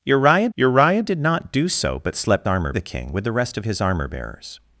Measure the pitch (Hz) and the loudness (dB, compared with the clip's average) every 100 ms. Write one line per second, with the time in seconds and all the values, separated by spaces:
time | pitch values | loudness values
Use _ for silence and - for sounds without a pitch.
0 | - 139 139 175 233 - 131 127 151 208 | 2 4 6 4 2 2 2 6 4 2
1 | 202 175 151 165 - 131 175 - 73 65 | 0 -2 0 -2 -2 -2 -2 -2 -2 -2
2 | 87 - - 98 104 92 76 73 - 64 | -4 -4 0 0 2 0 0 -4 -6 -10
3 | 62 87 113 117 123 - 107 101 98 87 | -6 -4 -2 -2 -4 -4 -6 -2 0 0
4 | 69 65 55 - - - _ _ | -2 -6 -10 -14 -20 -20 _ _